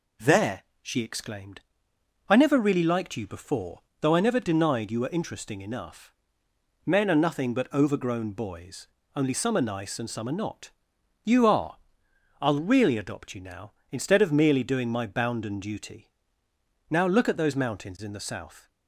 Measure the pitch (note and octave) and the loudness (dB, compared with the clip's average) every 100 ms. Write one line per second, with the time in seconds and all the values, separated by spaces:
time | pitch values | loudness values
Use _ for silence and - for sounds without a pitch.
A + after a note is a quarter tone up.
0 | _ _ A2+ F#3+ D3+ F#2+ _ _ - C3 | _ _ 2 4 2 -4 _ _ -8 -6
1 | A2+ - - G#2 G2 F#2+ _ _ _ _ | -6 -10 -10 -12 -14 -20 _ _ _ _
2 | _ _ _ G#3+ D4+ C#4+ G#3 F3+ E3 F3+ | _ _ _ 6 6 4 4 4 2 0
3 | F3 - G2+ G2+ - C3 F2+ - _ _ | -2 -8 -10 -12 -4 -4 -4 -14 _ _
4 | D#3 E3 A3 A#3+ - D#3+ D#3+ B2 G#2 A#2 | 2 4 2 0 0 2 2 0 -2 -4
5 | B2+ E3+ E3 G#2 - G2+ G2 A#2 E2 - | -2 -4 -6 -12 -12 -12 -10 -10 -12 -18
6 | - _ _ _ _ _ _ _ - F#3+ | -20 _ _ _ _ _ _ _ -2 0
7 | G#3 D3+ E3 D#3+ B2+ A#2+ B2+ C#3+ C#3+ C#3 | 2 2 2 -2 -4 -2 -2 0 2 0
8 | B2+ A#2 A2 G2 G#2+ E2+ F2+ - - _ | -4 -4 -6 -6 -8 -10 -16 -20 -20 _
9 | _ C#3+ C3 B2+ A#3+ G#3 A#2 G2 G2+ - | _ -4 -2 -2 -2 -2 -2 -4 -10 -10
10 | A2+ - A2+ F3 F#3 - - _ _ _ | -10 -8 -6 -6 -8 -10 -20 _ _ _
11 | _ _ - B3 A3+ D3+ D#2+ - _ _ | _ _ 2 4 6 4 -2 -14 _ _
12 | _ _ _ _ C#3+ D3 F3 C4+ G3+ A2 | _ _ _ _ 2 2 4 4 4 2
13 | G#2 G2+ - G2 F#2 F2+ G#2 _ _ C3 | -4 -14 -14 -14 -14 -16 -18 _ _ -10
14 | - G3 G3 D3 D#3 C#3 A#2 C3 A#2+ A#2 | 2 4 6 4 6 4 0 -2 -2 -4
15 | A2+ B2 A#2+ A#2+ A2 G2+ G2 G#2 - G2 | -4 -2 -2 -2 -4 -6 -6 -8 -10 -18
16 | _ _ _ _ _ _ _ _ _ D#3+ | _ _ _ _ _ _ _ _ _ 0
17 | F#3 G3+ B3 F#3 D#3 C3 B2 G2+ G#2 F#2 | 4 2 2 0 0 0 -2 -4 -12 -12
18 | G#2+ G2+ - G#2 E2+ - _ _ | -12 -10 -10 -10 -12 -20 _ _